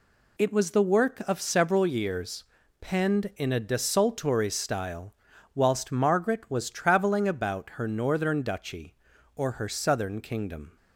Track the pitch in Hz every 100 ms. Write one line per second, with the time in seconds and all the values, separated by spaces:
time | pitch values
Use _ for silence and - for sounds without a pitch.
0 | _ _ _ - 208 208 180 208 190 202
1 | 254 - - 185 - 180 170 190 185 123
2 | 101 92 87 - _ _ _ _ - 185
3 | 190 202 202 - 135 127 107 123 - 196
4 | 220 226 151 120 104 - - 98 92 85
5 | 98 _ _ - _ 135 131 127 - 127
6 | 139 175 175 226 - 127 - - 175 185
7 | 202 202 202 151 107 95 - - 113 107
8 | 127 156 156 151 123 95 - 87 76 _
9 | _ _ _ - 135 - 107 - - 135
10 | 95 104 - 113 101 80 71 _ _